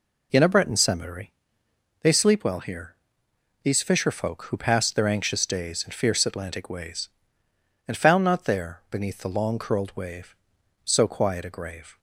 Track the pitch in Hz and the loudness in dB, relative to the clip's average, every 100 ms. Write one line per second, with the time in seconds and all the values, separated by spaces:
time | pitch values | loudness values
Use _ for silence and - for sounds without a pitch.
0 | _ _ _ 135 170 196 160 101 - 87 | _ _ _ 4 6 4 2 0 0 0
1 | 82 87 101 _ _ _ _ _ _ _ | -6 -12 -14 _ _ _ _ _ _ _
2 | 160 160 208 208 107 90 - 87 85 _ | 2 4 4 2 0 -6 -8 -10 -12 _
3 | _ _ _ _ _ _ 139 135 - 185 | _ _ _ _ _ _ -2 0 2 2
4 | 151 - 87 82 - 104 - 117 - - | 0 -2 -6 -6 -8 -4 2 2 2 2
5 | 107 104 - 98 - 95 85 85 - - | 2 2 -2 -2 -2 -2 -4 -8 -10 -2
6 | 120 104 - - 95 95 - 90 82 85 | 0 2 -2 -2 -6 -8 -8 -10 -8 -10
7 | - _ _ _ _ _ _ _ - 117 | -12 _ _ _ _ _ _ _ -10 4
8 | 160 180 185 180 - 98 82 85 _ 104 | 6 6 4 0 0 -2 -2 -12 _ -4
9 | 101 - 98 101 107 113 - 107 98 - | -4 -4 -4 -2 -2 -2 -2 -2 -2 -8
10 | 90 90 - _ _ _ _ _ - - | -10 -12 -16 _ _ _ _ _ -2 2
11 | 110 - 104 90 90 90 82 82 - - | 2 2 -2 0 -8 -10 -12 -12 -20 -20